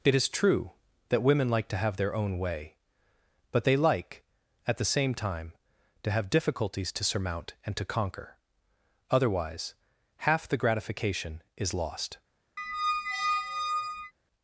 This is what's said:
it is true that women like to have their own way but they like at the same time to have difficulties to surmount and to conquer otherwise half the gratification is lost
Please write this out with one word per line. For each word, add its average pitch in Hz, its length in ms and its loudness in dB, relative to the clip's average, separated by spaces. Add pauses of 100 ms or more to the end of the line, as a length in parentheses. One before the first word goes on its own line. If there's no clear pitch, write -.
it 135 120 6
is 135 140 2
true 160 420 2 (380)
that 117 140 2
women 139 260 4
like 113 200 2
to 101 80 -2
have 98 200 0
their 98 180 0
own 101 240 0
way 82 380 -4 (720)
but 120 140 2
they 135 120 6
like 139 460 0 (420)
at 117 120 0
the - 160 0
same 135 200 2
time 82 400 -4 (500)
to 104 80 0
have 101 180 0
difficulties 107 640 0
to - 100 -6
surmount 90 500 -2 (100)
and 104 140 -4
to 98 80 -4
conquer - 540 -4 (720)
otherwise 92 640 0 (420)
half 160 300 2
the 139 100 0
gratification 104 840 -2 (120)
is 95 160 -2
lost - 460 -4 (2250)